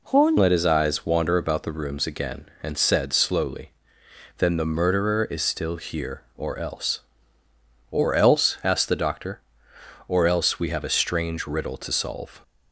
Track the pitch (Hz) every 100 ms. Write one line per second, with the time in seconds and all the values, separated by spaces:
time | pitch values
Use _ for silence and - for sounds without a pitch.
0 | - 269 302 320 95 87 85 78 78 -
1 | - 82 82 87 80 78 - 78 73 71
2 | 80 73 69 69 - - 80 76 - 85
3 | 69 - - 87 73 - - _ _ _
4 | _ - - - 87 85 80 80 90 98
5 | 104 107 110 82 - - 82 85 - 80
6 | 65 65 _ - 76 - 82 - - -
7 | _ _ _ _ _ _ _ _ _ 78
8 | 76 71 107 151 - - 95 92 - 80
9 | 78 76 92 104 _ _ _ - - -
10 | - 90 85 87 - - 80 80 69 -
11 | - 85 82 80 - 78 69 67 - -
12 | - 50 - - _ _ _